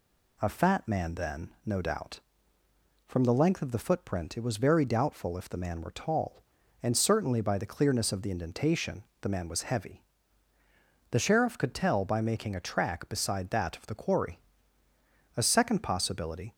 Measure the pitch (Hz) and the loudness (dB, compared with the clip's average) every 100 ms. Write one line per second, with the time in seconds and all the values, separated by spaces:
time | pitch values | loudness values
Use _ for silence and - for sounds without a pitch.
0 | _ _ _ _ 104 - 175 196 - 98 | _ _ _ _ -4 2 2 2 0 -2
1 | 85 85 80 73 90 - - 98 82 73 | 0 -2 -4 -6 -10 -10 -4 -2 -2 -4
2 | - - _ _ _ _ _ _ _ _ | -8 -16 _ _ _ _ _ _ _ _
3 | _ 131 123 120 170 190 135 113 - 180 | _ 2 4 4 4 2 -2 -4 0 -2
4 | - 92 78 - 120 104 135 165 143 117 | 0 -4 -4 -6 -4 0 4 4 4 2
5 | 143 - 90 87 - 87 90 85 82 - | 0 -2 -6 -6 -6 -6 -6 -6 -8 -8
6 | - 156 - - _ _ _ _ 120 120 | -2 -2 -2 -10 _ _ _ _ 0 2
7 | - 214 160 117 107 101 98 - 143 123 | 4 4 4 2 2 0 -2 2 2 4
8 | 104 101 98 90 82 - 151 165 - 95 | 0 -2 -4 -4 -6 -2 0 0 -2 -8
9 | - _ - 95 85 80 - 123 90 - | -16 _ -4 -4 -2 -4 -2 -4 -4 -18
10 | _ _ _ _ _ _ _ _ _ _ | _ _ _ _ _ _ _ _ _ _
11 | _ 120 - 220 240 - 127 - 190 110 | _ 0 4 4 4 0 -4 0 2 2
12 | 98 110 110 110 107 92 - - 147 85 | 2 0 0 -2 -4 -6 -4 -2 -2 -4
13 | - 107 - 98 95 113 87 - - - | -6 -4 -2 -2 0 0 0 -6 -12 -8
14 | - 180 92 - _ _ _ _ _ _ | 0 0 0 -8 _ _ _ _ _ _
15 | _ _ _ - - - 240 220 - 92 | _ _ _ -2 4 4 4 0 0 -2
16 | - 92 80 80 107 | -2 -4 -6 -6 -10